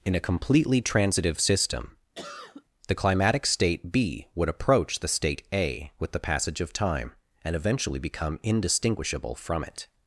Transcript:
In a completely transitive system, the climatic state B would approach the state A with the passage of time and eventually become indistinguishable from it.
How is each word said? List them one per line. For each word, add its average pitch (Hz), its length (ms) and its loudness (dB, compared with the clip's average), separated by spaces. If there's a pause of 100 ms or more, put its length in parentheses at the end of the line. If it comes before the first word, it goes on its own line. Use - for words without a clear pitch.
In 95 120 2
a 85 120 0
completely 131 540 4
transitive 95 580 2
system, - 560 0 (920)
the - 80 0
climatic 98 500 2
state - 460 0
B 98 460 0
would 82 120 2
approach - 520 2
the 85 80 -4
state - 340 -2 (100)
A 73 460 -2
with 80 140 -4
the - 60 -2
passage 78 420 -2
of 82 140 -4
time 76 380 -2 (300)
and 82 140 -2
eventually 82 420 -2
become 78 440 -4
indistinguishable 107 920 0
from 82 300 -4
it. - 240 -14 (180)